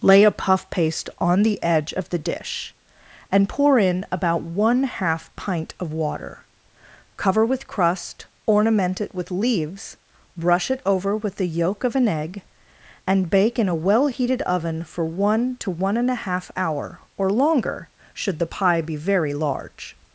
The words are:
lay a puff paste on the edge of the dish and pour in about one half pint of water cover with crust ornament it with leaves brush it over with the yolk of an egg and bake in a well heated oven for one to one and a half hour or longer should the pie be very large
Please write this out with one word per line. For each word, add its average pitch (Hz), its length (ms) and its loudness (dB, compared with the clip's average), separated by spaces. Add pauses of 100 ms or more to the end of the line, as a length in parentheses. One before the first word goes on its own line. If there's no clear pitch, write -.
lay 196 200 8
a 214 80 8
puff - 400 0
paste 165 480 -2
on 185 240 2
the 214 180 0
edge 160 320 0
of - 160 -6
the 180 80 -2
dish - 560 -6 (580)
and 196 160 4
pour 285 300 4
in 185 340 2
about 170 300 0
one 214 420 0
half 175 520 -4
pint 165 440 -4
of 156 140 -6
water 151 540 -6 (680)
cover 208 280 2
with 262 220 -2
crust - 580 -2 (220)
ornament 208 540 2
it - 120 -4
with 180 160 -6
leaves 190 680 -2 (400)
brush 175 340 0
it 262 140 -2
over 196 320 0
with 208 180 -4
the 185 140 -2
yolk 170 340 -2
of 247 140 -2
an 254 100 2
egg 170 360 -4 (680)
and 185 200 2
bake 202 300 2
in 208 80 2
a 180 80 0
well 202 320 2
heated 247 360 -2
oven 165 420 -2
for 165 200 -4
one 214 540 0
to - 100 -4
one 185 280 -2
and 247 140 0
a 240 120 -4
half 185 340 -6
hour 156 440 -4 (160)
or 190 120 2
longer 247 600 0 (240)
should 170 240 -4
the 160 140 -2
pie 175 300 0
be 156 160 -6
very 160 360 0
large - 640 -4 (180)